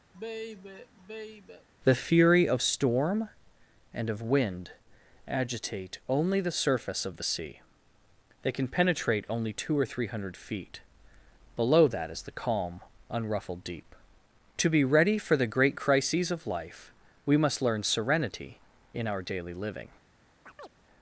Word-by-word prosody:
The 130 - +7
fury 170 +6 +6
of 125 -1 +1
storm 150 - +1 0.6
and 115 -1 -3
of 105 -1 -5
wind 115 -8 0 0.6
agitate 115 -7 -4
only 180 +9 +2
the 175 -2 -2
surface 135 -6 0
of - - -8
the - - -8
sea; - - -3 0.8
they - - 0
can 135 -1 -3
penetrate 145 - +1
only 115 -1 -3
two 150 +5 -2
or 135 - +3
three 120 -2 -4
hundred 100 -4 -8
feet, - - -10 0.7
below 150 +7 +6
that 80 - -5
is 80 - -8
the - - -14
calm, 90 0 -3 0.3
unruffled 105 -6 -5
deep. 85 -3 -11 0.6
To 170 - +3
be 155 -3 +5
ready 155 +10 +5
for 165 -6 +2
the 125 -3 +1
great 130 +5 +3
crises 145 +6 +2
of 165 -2 -8
life - - -8 0.3
we 145 +1 +5
must 150 -5 +2
learn 110 -5 0
serenity - - 0 0.3
in 115 -1 -5
our 100 -3 -3
daily 90 -1 -6
living. 100 +3 -8
125 Hz, 135 wpm, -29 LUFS, 105-155 Hz, 0.8 s, The